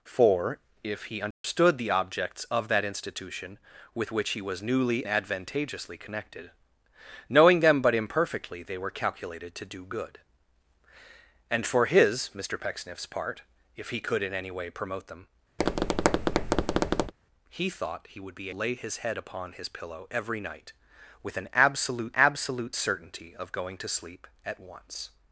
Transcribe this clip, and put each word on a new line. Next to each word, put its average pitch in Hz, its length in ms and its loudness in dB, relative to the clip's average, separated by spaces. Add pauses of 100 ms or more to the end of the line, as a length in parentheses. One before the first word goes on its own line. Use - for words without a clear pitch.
For, 104 560 4 (240)
if 104 220 -6
he 107 160 -8
understood 151 560 2
the 117 140 0
objects 92 540 0
of 117 220 0
that 104 180 2
Institution 95 720 -8 (340)
with 113 180 -2
which 110 200 0
he 107 100 -4
was 95 220 -4
newly 120 440 2
advantageously 98 920 -4
connected 101 540 -10 (760)
knowing 165 320 10
them 151 220 8
but 120 140 6
imperfectly 110 680 -2
they 95 160 -6
were 95 140 -4
calculated 87 640 -4
to 104 100 -10
do 95 180 -12
Good; 95 360 -8 (1300)
and 117 160 0
for 120 220 4
his 127 480 4
(Mister 98 200 -6
Pecksniff's) - 520 -8
part, 92 340 -6 (340)
if - 140 -12
he 117 100 -6
could 107 220 0
in 95 100 -2
any 92 200 -6
way 90 180 -6
promote 95 380 -6
them, 87 200 -16 (2250)
he 185 220 -4
thought 82 380 -6
he - 100 -16
would 95 160 -10
be 95 180 -10
lay 110 240 -2
his 113 220 -8
head 110 200 -2
upon 92 360 -10
his 92 160 -12
pillow 85 420 -10
every 110 300 -4
night, 80 320 -12 (500)
with 98 140 -4
an 95 160 -4
absolute 127 640 2
absolute 131 600 2
certainty 85 600 -4
of 90 160 -8
going 92 260 -4
to 101 100 -8
sleep - 400 -8 (180)
at 101 140 -8
once. - 500 -14 (220)